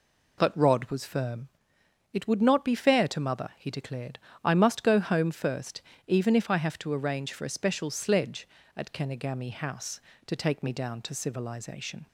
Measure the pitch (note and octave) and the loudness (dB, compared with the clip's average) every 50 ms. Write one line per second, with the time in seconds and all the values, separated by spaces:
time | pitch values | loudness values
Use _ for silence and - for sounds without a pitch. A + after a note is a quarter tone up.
0 | _ _ _ _ _ _ _ _ E3+ E3 - D#3+ D3 C#3 B2+ A#2+ B2 - C#3 C3 | _ _ _ _ _ _ _ _ 0 0 4 4 6 6 6 4 0 -6 -8 -8
1 | - - - C#3+ C3 A#2+ A#2+ A#2 C3+ - _ _ _ _ _ _ _ _ _ _ | -8 -6 -4 -4 -4 -4 -6 -8 -10 -14 _ _ _ _ _ _ _ _ _ _
2 | _ _ - G3 - - A3+ G3 A3 B3 C4+ C#4+ - C4 A#3+ - - C#4 C4 B3 | _ _ -8 -6 0 0 2 4 6 6 6 4 4 0 -2 4 4 4 6 6
3 | F#3+ C#3+ - D#3 C#3+ C3 B2+ B2+ - - - _ - C#3+ B2 C#3 - - C#3 B2 | 4 2 0 -2 -2 -2 -2 -4 -6 -12 -12 _ -10 -8 -8 -8 -10 -8 -10 -8
4 | A#2+ C3+ C#3 - _ - - - - E3+ E3 F3 G#3 A#3 - - - A3+ G#3+ G#3 | -8 -10 -14 -16 _ -20 -20 -2 2 4 6 6 6 4 4 2 2 4 4 4
5 | F3+ - F#3 D#3+ E3 E3 D#3+ - - D3 B2+ B2+ B2+ - - - _ - - _ | 4 2 2 2 2 0 -2 -2 -2 -2 -2 -4 -8 -12 -14 -16 _ -20 -20 _
6 | _ - F#3 F#3+ F#3 A3+ A3+ A#3 - - G3 E3+ D3+ D#3+ - - - D#3+ D3 C#3 | _ 2 2 4 6 6 4 4 4 2 0 0 0 -2 -4 -4 -4 -4 -2 0
7 | C3+ C#3+ C#3 C#3 C#3 - - - D3 C#3+ - - - G3 F3+ - E3 D3+ - - | 0 0 -2 -2 -4 -8 -8 -8 -8 -8 -6 0 0 0 0 0 -4 -6 -6 -4
8 | - - G#3 F#3 C3+ - - - - _ _ - _ _ _ - - - - - | 0 2 2 2 2 0 -8 -14 -16 _ _ -20 _ _ _ -12 -10 -10 -6 -6
9 | D3 C3+ C3+ A#2+ C#3+ C3+ C3+ B2+ B2 B2 A#2 - D#3 C#3 C3 C3 - - - - | -4 -4 -4 -4 -4 -6 -4 -4 -6 -8 -8 -8 -8 -8 -8 -10 -10 -12 -12 -12
10 | _ - - _ _ - E3 - - D#3+ C#3+ - - C3 A#2+ C3+ C3 A#2+ A#2 A#2 | _ -20 -20 _ _ -8 -6 -2 0 0 0 0 -4 -6 -4 -4 -6 -6 -6 -10
11 | - - C#3 - - D3 A#2 B2+ A#2+ A#2 A#2 A#2 A2+ - A#2 C3 - - - - | -10 -10 -10 -6 -6 -6 -6 -6 -8 -8 -8 -10 -10 -12 -12 -10 -10 -12 -12 -12
12 | D#3 _ | -16 _